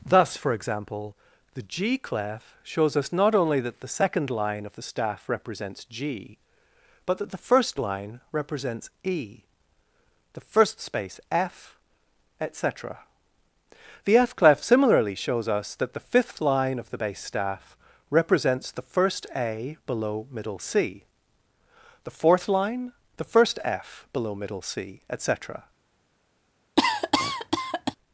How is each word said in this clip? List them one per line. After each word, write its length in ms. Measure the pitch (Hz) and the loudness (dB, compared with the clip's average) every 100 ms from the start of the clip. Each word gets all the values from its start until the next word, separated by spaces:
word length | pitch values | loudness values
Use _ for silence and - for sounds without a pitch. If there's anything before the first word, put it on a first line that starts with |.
Thus, 320 | - 185 165 - | 6 6 6 0
for 160 | 143 | -2
example, 600 | 113 - 107 104 104 104 - _ _ _ | -2 -4 -6 -6 -10 -10 -14 _ _ _
the 100 | 135 | -16
G 340 | 104 - 214 262 | -10 -4 -2 -2
clef 640 | - 113 104 110 - _ | -4 -4 -4 -8 -14 _
shows 320 | - - 156 | -8 0 2
us 180 | 143 135 | 2 -2
not 220 | 175 202 | 2 4
only 240 | 208 160 143 | 4 4 2
that 220 | 120 - | -2 -8
the 60 | - | -12
second 420 | - 147 175 143 | -2 0 0 -2
line 360 | 117 104 104 | -2 -2 -4
of 100 | 104 | -8
the 60 | - | -12
staff 420 | - - 113 98 - | -10 -4 -4 -4 -4
represents 580 | 117 - 101 101 98 | -6 -6 -8 -8 -10
G, 540 | - 113 147 113 101 107 _ _ _ _ _ _ | -16 -8 -6 -6 -12 -20 _ _ _ _ _ _
but 120 | - 185 | -4 -2
that 140 | - | -4
the 60 | 175 | -8
first 400 | - 254 233 - | 2 2 2 -4
line 440 | 107 98 101 120 _ | -4 -4 -6 -14 _
represents 580 | 156 143 143 135 113 - _ | -6 -6 -6 -6 -6 -12 _
E, 400 | 190 180 107 - _ _ _ _ _ _ _ _ _ | -6 -4 -6 -14 _ _ _ _ _ _ _ _ _
the 80 | - | -18
first 400 | - 214 220 - | -2 2 2 0
space 380 | - 117 95 - _ | -8 -6 -6 -12 _
F, 440 | 170 185 - - _ _ _ _ _ _ _ | -2 -2 -8 -20 _ _ _ _ _ _ _
et 160 | 156 | -8
cetera. 440 | - 147 - - - _ _ _ _ _ _ _ - - - | -4 -4 -4 -12 -14 _ _ _ _ _ _ _ -20 -20 -8
The 120 | - 226 | 4 4
F 180 | 247 | 4
clef 280 | - 160 139 | 6 8 8
similarly 520 | - 262 269 151 107 | 4 6 8 6 4
shows 320 | 95 - 120 110 | -2 -2 -2 0
us 280 | 104 101 | -2 -2
that 180 | - 127 | -6 -6
the 60 | - | -6
fifth 420 | - 247 240 - | 2 2 2 -2
line 380 | 151 135 131 131 | 0 2 0 -4
of 100 | - | -8
the 80 | |
bass 280 | 117 107 95 | -6 -4 -6
staff 520 | - 113 98 98 - _ _ _ _ | -6 -4 -4 -6 -12 _ _ _ _
represents 600 | 151 160 170 139 127 - | 2 4 2 2 0 -4
the 120 | - | -12
first 440 | - - 185 - - | -4 0 0 0 -8
A 420 | 302 117 110 127 160 - | -4 -4 -4 -8 -10 -6
below 400 | 117 107 107 120 | -4 -2 -4 -8
middle 280 | 120 107 98 | -8 -8 -8
C, 460 | - 214 127 101 _ _ _ _ _ _ _ _ - _ | -2 0 0 -6 _ _ _ _ _ _ _ _ -20 _
the 60 | 127 | -18
fourth 380 | - 160 180 - | 2 4 4 4
line 440 | 190 202 247 247 _ _ - | 0 0 -4 -10 _ _ -10
the 80 | |
first 340 | 165 226 233 - | 2 4 4 2
F 400 | 127 95 - - - | -4 -4 -8 -20 -8
below 200 | 123 110 | -4 -4
middle 280 | 101 101 101 | -4 -6 -8
C, 400 | - - 98 95 - | -8 -8 -8 -14 -12
et 120 | - | -6
cetera. 440 | - 120 - - _ _ _ _ _ _ _ _ _ _ _ - 988 855 - 1047 1077 1077 - 1017 1047 - - - _ | -2 -2 -4 -14 _ _ _ _ _ _ _ _ _ _ _ 2 2 -2 -2 -2 -2 -6 -6 -6 -4 -6 -8 -10 _